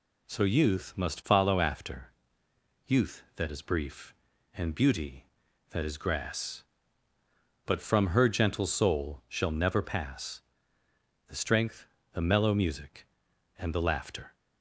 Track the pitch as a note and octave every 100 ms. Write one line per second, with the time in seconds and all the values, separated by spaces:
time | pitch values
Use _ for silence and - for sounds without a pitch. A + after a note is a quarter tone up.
0 | _ _ _ - G2 A#2 C3+ F#2 - -
1 | F2 - - G2 G2 F#2 D#2+ C2+ - C2
2 | - _ _ _ _ _ _ _ _ C3
3 | F2 - - - D#2 C2+ - E2+ C#2 -
4 | - _ _ _ _ - E2+ D#2+ C3+ G2
5 | D2 C2 _ _ _ _ _ E2+ D#2 D2
6 | F#2 D2+ A#1 - - - _ _ _ _
7 | _ _ _ _ _ _ - F2+ - G#2+
8 | F#2+ G2 B2+ G#2 G#2+ - F#2+ - G#2 D2+
9 | C#2+ C#2+ _ - F2+ D#2 F2+ G#2+ F2+ F#2+
10 | C#2+ C#2 - - _ _ _ _ _ _
11 | _ _ _ - - A2+ A2+ - - _
12 | _ - E2+ G#2 G#2+ G#2 F2 D2 D2 -
13 | _ _ _ _ _ - F2 E2 E2+ D2
14 | - - - _ _ _